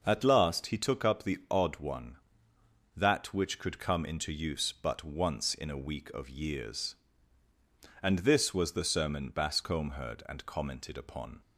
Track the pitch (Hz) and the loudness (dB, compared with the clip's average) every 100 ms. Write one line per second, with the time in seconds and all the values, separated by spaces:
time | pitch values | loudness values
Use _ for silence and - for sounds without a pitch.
0 | - 104 131 135 85 - - 113 - 127 | 2 4 6 8 6 2 -4 -2 0 2
1 | 110 104 95 92 - 95 87 76 71 65 | 2 2 -2 -4 0 2 2 0 -6 -6
2 | 58 - _ _ _ _ _ _ _ - | -10 -18 _ _ _ _ _ _ _ 2
3 | 101 101 - 98 95 - 95 - - 87 | 4 4 -2 -2 -2 -2 -6 -4 0 0
4 | 76 80 - 76 80 71 - - 78 62 | 0 -4 -6 -4 -4 -2 -4 -2 -4 -4
5 | 80 73 87 60 - - 76 69 69 73 | -6 -2 -2 0 -4 -4 -6 -6 -6 -6
6 | - - 65 65 78 69 55 - - - | -8 -10 -10 -6 -4 -4 -6 -8 -8 -10
7 | _ _ _ _ _ _ _ _ - - | _ _ _ _ _ _ _ _ -20 -2
8 | 95 92 107 151 - 92 85 - 82 85 | 2 4 6 6 4 2 0 0 0 0
9 | 78 73 67 78 76 - - 82 73 69 | 0 -2 -4 -2 0 -2 -2 -2 -2 -6
10 | 62 57 - 67 - - 71 64 - 69 | -8 -10 -12 -12 -8 -4 -4 -6 -10 -12
11 | - 65 57 62 _ | -10 -12 -12 -14 _